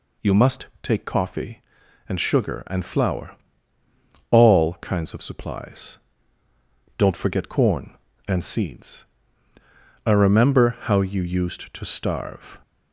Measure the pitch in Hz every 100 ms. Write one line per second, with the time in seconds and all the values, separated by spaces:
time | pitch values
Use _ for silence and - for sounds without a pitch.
0 | _ _ 101 98 127 - - _ - 110
1 | - - 92 - 73 - _ _ _ _
2 | - 90 - 135 104 58 - 92 - 139
3 | 117 65 - - _ _ _ _ _ _
4 | _ _ _ 117 117 92 80 87 - 90
5 | 80 80 - - 85 60 - - - -
6 | _ _ _ _ _ _ _ _ _ -
7 | 98 92 95 92 - - 117 78 - -
8 | _ _ - 92 - - 87 58 - -
9 | _ _ _ _ _ _ _ _ _ _
10 | - 104 98 104 131 131 120 117 - 101
11 | 95 98 87 90 90 - - - - -
12 | 101 78 50 - - - _ _ _